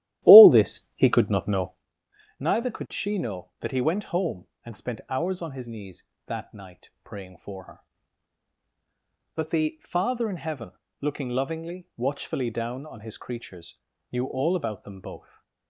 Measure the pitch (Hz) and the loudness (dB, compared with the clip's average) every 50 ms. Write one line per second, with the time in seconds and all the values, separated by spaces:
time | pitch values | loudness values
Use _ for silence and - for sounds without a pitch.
0 | _ _ _ _ _ - 190 220 220 175 131 113 101 - - - - _ _ - | _ _ _ _ _ 12 12 12 12 12 10 8 4 4 0 -4 -4 _ _ 0
1 | - 123 - 123 107 98 104 95 - 104 101 95 92 - _ _ _ _ _ _ | 2 4 4 2 2 2 0 -2 0 0 -2 -2 -2 -4 _ _ _ _ _ _
2 | _ _ _ _ _ _ _ _ 135 151 190 233 226 247 - - 135 - - - | _ _ _ _ _ _ _ _ -2 -2 -2 0 -2 -6 -6 -6 -10 -8 -8 -6
3 | - 202 208 196 143 110 98 90 87 _ _ _ - 120 131 131 123 147 180 208 | -4 -4 -4 -2 -4 -4 -6 -8 -10 _ _ _ -8 -4 -2 -2 0 0 -2 -2
4 | - - - 180 196 147 104 90 87 _ _ _ _ 120 113 - - 127 117 - | -6 -4 -4 -2 -2 -2 -4 -8 -12 _ _ _ _ -12 -12 -8 -8 -8 -8 -8
5 | - - 131 131 160 185 190 180 170 156 131 131 120 117 113 107 101 95 92 - | -8 -6 -4 -4 -2 -2 -4 -4 -6 -8 -8 -8 -10 -8 -10 -10 -10 -12 -14 -16
6 | - _ _ _ _ - 117 113 - - - 104 95 92 90 _ - - _ _ | -18 _ _ _ _ -8 -8 -8 -6 -10 -14 -14 -14 -14 -16 _ -20 -20 _ _
7 | _ - 110 101 95 90 90 - _ - 98 95 - - - - _ _ _ _ | _ -12 -10 -10 -10 -10 -14 -14 _ -10 -10 -10 -10 -14 -18 -20 _ _ _ _
8 | _ _ _ _ _ _ _ _ _ _ _ _ _ _ _ _ _ _ _ _ | _ _ _ _ _ _ _ _ _ _ _ _ _ _ _ _ _ _ _ _
9 | _ _ _ _ _ _ _ - 156 - - 160 156 151 - _ - - - 175 | _ _ _ _ _ _ _ -8 -4 -2 0 0 0 -2 -4 _ -20 -6 -4 -2
10 | 185 240 254 226 240 214 190 151 - 160 156 131 113 92 - _ _ _ _ _ | -2 -2 -2 -2 -4 -4 -4 -6 -6 -8 -8 -8 -10 -12 -14 _ _ _ _ _
11 | 135 143 139 - 139 123 123 127 135 135 165 160 165 170 180 185 175 _ _ - | -4 -4 -4 -4 -6 -2 -2 -2 -2 -2 -6 -8 -8 -10 -10 -10 -14 _ _ -4
12 | 120 139 139 - - - - 139 127 117 - 117 113 120 123 131 143 156 135 107 | -2 -2 -2 -4 -8 -6 -4 -2 -2 -2 -2 -4 -6 -4 -6 -8 -10 -12 -12 -10
13 | 101 110 - - - - 123 117 - - 95 87 82 - - _ _ _ _ _ | -10 -10 -10 -10 -8 -8 -8 -8 -8 -12 -14 -14 -14 -16 -18 _ _ _ _ _
14 | _ _ - 123 120 - - 131 135 165 185 170 135 113 104 - _ 107 98 95 | _ _ -4 -4 -4 -4 -4 -2 0 0 0 0 -2 -4 -6 -6 _ -12 -12 -10
15 | 92 101 90 80 - - - _ _ _ _ _ _ | -10 -10 -12 -12 -14 -20 -20 _ _ _ _ _ _